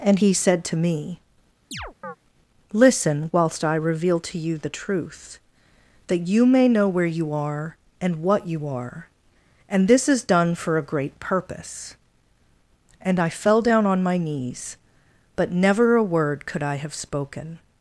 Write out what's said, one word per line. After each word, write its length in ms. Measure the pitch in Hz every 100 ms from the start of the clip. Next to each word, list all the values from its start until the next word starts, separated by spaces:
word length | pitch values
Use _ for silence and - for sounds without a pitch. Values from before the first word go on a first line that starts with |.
And 180 | - 196
he 160 | 202
said 320 | 185 - 175 -
to 100 | 160
me: 420 | 170 156 151 175 _ _ _ _ _ - - _ 262 - _ _ _ _ _
"Listen, 560 | 208 262 - 160 147 160
whilst 320 | 175 160 -
I 120 | 156
reveal 440 | 160 160 160 180 170
to 180 | - 175
you 180 | 160 160
the 140 | 147
truth, 680 | - - 190 156 - - - _ _ _ _ _ _ -
that 200 | 180 175
you 200 | 214 247
may 200 | 262 254
know 220 | 220 202
where 180 | 180 170
you 260 | 165 156
are 440 | 147 147 147 160 - _ _
and 220 | 185 160
what 240 | 175 208 185
you 200 | 160 147
are; 420 | 127 123 165 - _ _ _ _ _ _
and 180 | 202 190
this 220 | 262 277
is 140 | 262
done 320 | - 175 170
for 240 | 170 - 160
a 40 |
great 360 | 143 151 139 _
purpose." 760 | - 185 175 - - - - - _ _ _ _ _ _ _ _ _ _
And 160 | 190 185
I 100 | 165
fell 320 | - 208 220
down 240 | 233 226
on 180 | 202 185
my 140 | 180 180
knees; 600 | 160 147 123 - - - _ _ _ _ _ -
but 160 | 175
never 420 | 175 196 202 240
a 80 | 233
word 440 | 208 165 147 143 -
could 160 | 139
I 140 | 147 143
have 180 | 147
spoken. 640 | - - 143 139 - 156 165 _ _